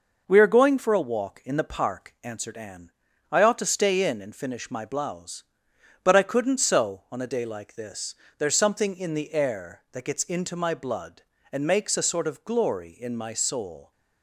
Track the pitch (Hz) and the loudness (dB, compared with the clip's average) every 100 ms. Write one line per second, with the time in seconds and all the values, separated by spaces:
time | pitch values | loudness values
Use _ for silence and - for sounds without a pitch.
0 | _ _ - 196 208 233 277 269 - 208 | _ _ 6 8 8 8 6 4 2 0
1 | 127 113 98 - - 147 151 - 120 90 | 0 -4 -4 -10 -4 -4 -4 -2 -2 -2
2 | - _ 120 113 117 113 107 90 87 _ | -14 _ -12 -10 -12 -12 -14 -16 -20 _
3 | _ _ _ 160 214 240 196 - 202 185 | _ _ _ 4 4 4 -4 0 2 2
4 | 185 110 98 - 135 120 - 120 107 139 | 0 -2 -10 -10 -8 -8 -8 -8 -6 -6
5 | 143 87 85 - _ _ _ _ _ _ | -6 -8 -14 -18 _ _ _ _ _ _
6 | 185 190 190 240 247 262 - 160 107 95 | 6 6 6 0 2 0 4 4 2 -4
7 | _ 123 127 127 117 107 104 - 107 95 | _ -8 -4 -4 -4 -8 -12 -14 -12 -10
8 | - - _ _ 147 - 208 202 208 180 | -12 -14 _ _ 0 2 2 2 -4 -4
9 | 180 151 147 156 139 101 87 95 _ 127 | -4 -4 -2 -2 0 -2 -10 -18 _ -10
10 | 139 135 - 175 180 175 170 156 131 104 | -8 -6 -4 -4 -6 -4 -4 -4 -4 -6
11 | 85 _ _ _ _ 139 151 196 208 - | -6 _ _ _ _ -4 0 0 0 -2
12 | 156 170 160 139 - 233 185 98 85 85 | -2 -2 -4 -6 -4 -2 0 -4 -10 -12
13 | 120 117 113 - - 131 95 78 71 _ | -8 -8 -8 -4 -4 -4 -8 -12 -20 _
14 | _ _ | _ _